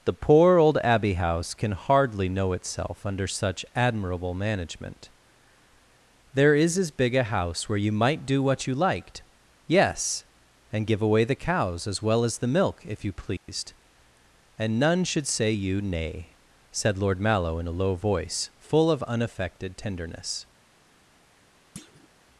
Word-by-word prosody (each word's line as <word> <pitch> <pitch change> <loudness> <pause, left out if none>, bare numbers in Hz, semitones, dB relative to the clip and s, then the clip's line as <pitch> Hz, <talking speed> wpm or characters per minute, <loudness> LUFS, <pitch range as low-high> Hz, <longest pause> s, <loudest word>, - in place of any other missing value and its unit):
"The - - +1
poor 165 - +7
old 155 -2 +6
Abbey 115 -3 +3
House 85 -1 -2
can 110 -3 -3
hardly 110 -1 +2
know 95 0 -1
itself 90 - -7
under 100 -1 -4
such 95 +1 -3
admirable 95 -8 -1
management." 95 -3 -7 1.2
"There 145 +2 +6
is 165 +3 +4
as 190 -3 0
big 130 -3 0
a 130 -1 +3
house 90 -6 -3
where 105 - -1
you 105 +1 0
might 120 +8 +1
do 135 +1 +1
what 135 -1 0
you 130 - -2
liked; - - -2 0.5
yes, - - +2 0.5
and 105 0 -2
give 110 -1 0
away 110 +1 +5
the 135 +3 0
cows 110 - -2
as 100 -3 -4
well 110 +2 +2
as 115 0 -1
the 120 - -2
milk, 185 +9 +1
if 105 +1 -10
you 100 - -4
pleased, - - -8 0.8
and 110 +1 -1
none 170 +6 +3
should 160 -4 -1
say 110 -4 +2
you 100 -2 -2
nay," 85 -2 -6 0.4
said 105 -4 0
Lord 95 -1 -1
Mallow 90 -7 +1
in 85 - -6
a 85 +2 -6
low 95 0 +1
voice, 100 +3 -2
full 160 +2 +3
of 155 - 0
unaffected 95 -5 -5
tenderness. 85 - -7
110 Hz, 155 wpm, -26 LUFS, 95-130 Hz, 1.2 s, poor